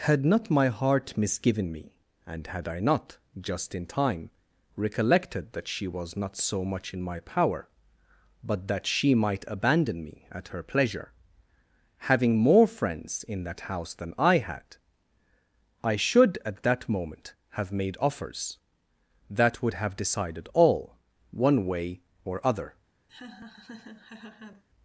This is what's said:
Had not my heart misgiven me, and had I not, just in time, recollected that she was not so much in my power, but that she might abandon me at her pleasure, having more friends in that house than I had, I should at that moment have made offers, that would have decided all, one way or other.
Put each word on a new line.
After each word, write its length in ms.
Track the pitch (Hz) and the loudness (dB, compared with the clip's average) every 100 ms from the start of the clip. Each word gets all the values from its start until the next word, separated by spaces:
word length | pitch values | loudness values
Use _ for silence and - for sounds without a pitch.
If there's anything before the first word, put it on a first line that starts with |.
Had 200 | - 147 | 4 4
not 240 | 143 220 - | 4 2 4
my 180 | 143 135 | 2 2
heart 440 | 104 135 135 - | 2 2 2 0
misgiven 560 | - 104 - 123 107 90 | -2 0 2 2 2 -2
me, 220 | 78 78 _ _ _ | -6 -12 _ _ _
and 220 | - 82 78 | -12 -10 -6
had 200 | 90 82 | -6 -6
I 120 | 85 | -2
not, 400 | 113 151 - - _ 98 | 0 0 -2 -20 _ -10
just 360 | 92 90 - | -6 -6 -6
in 100 | 92 | -8
time, 460 | 87 - 139 87 - _ _ _ _ | -6 -2 -2 -2 -10 _ _ _ _
recollected 800 | - 107 - 113 175 - 95 85 | -4 -4 0 4 4 2 -10 -8
that 140 | - - | -10 -8
she 200 | - 95 | -6 -6
was 300 | 87 85 104 | -6 -8 -6
not 180 | 98 | -6
so 300 | - - 98 | -4 -4 -2
much 260 | 92 95 - | -2 -4 -6
in 120 | 92 | -8
my 160 | 90 87 | -6 -8
power, 500 | - - 151 80 - _ _ _ _ _ _ _ | -4 0 0 0 -10 _ _ _ _ _ _ _
but 240 | 107 104 98 | -4 -4 -2
that 200 | 98 - | -4 -2
she 260 | - 139 | 0 4
might 320 | 120 107 98 - | 4 2 -2 -6
abandon 560 | 101 120 160 147 85 | -2 2 2 2 -2
me 220 | 76 - _ | -10 -14 _
at 160 | 92 - | -14 -10
her 160 | 90 | -12
pleasure, 480 | - 131 127 - - _ _ _ _ _ _ _ _ _ - | -2 0 0 -2 -12 _ _ _ _ _ _ _ _ _ 0
having 300 | 131 120 113 | 4 4 6
more 260 | 123 196 | 8 8
friends 580 | 220 - 98 80 - - - | 6 2 -4 -4 -8 -12 -8
in 160 | 101 | -6
that 260 | 85 85 - | -6 -8 -8
house 240 | 92 85 | -6 -8
than 220 | - 85 - | -10 -10 2
I 220 | 156 175 | 4 4
had, 380 | 98 69 _ - _ _ _ _ _ _ _ _ _ _ | 0 -10 _ -20 _ _ _ _ _ _ _ _ _ _
I 140 | 113 107 | -2 0
should 420 | - 240 247 175 | 4 6 6 4
at 200 | 110 98 | -8 -2
that 260 | 120 123 - | 0 0 0
moment 460 | 98 82 - - _ _ | -2 -4 -10 -18 _ _
have 220 | - 95 | -6 -4
made 240 | 98 98 92 | -2 -2 0
offers, 560 | 143 - - - - - _ _ _ _ _ _ _ | -2 -2 -10 -10 -12 -12 _ _ _ _ _ _ _
that 320 | 104 120 - | 2 2 2
would 140 | 117 | -4
have 200 | 95 104 | -2 -6
decided 540 | 95 101 - 90 82 - | -4 -4 -2 -4 -6 -2
all, 420 | 165 165 85 - _ _ _ _ | 6 6 6 -4 _ _ _ _
one 340 | 107 131 135 92 | 2 4 4 2
way 360 | 87 87 90 _ _ | -2 -4 -8 _ _
or 160 | - 92 131 | -8 -2 0
other. 300 | 107 - _ _ _ _ - 247 202 220 - - 220 220 214 - 220 220 - 220 196 _ _ | -2 -6 _ _ _ _ -20 -20 -18 -20 -20 -18 -18 -18 -20 -20 -20 -20 -20 -20 -20 _ _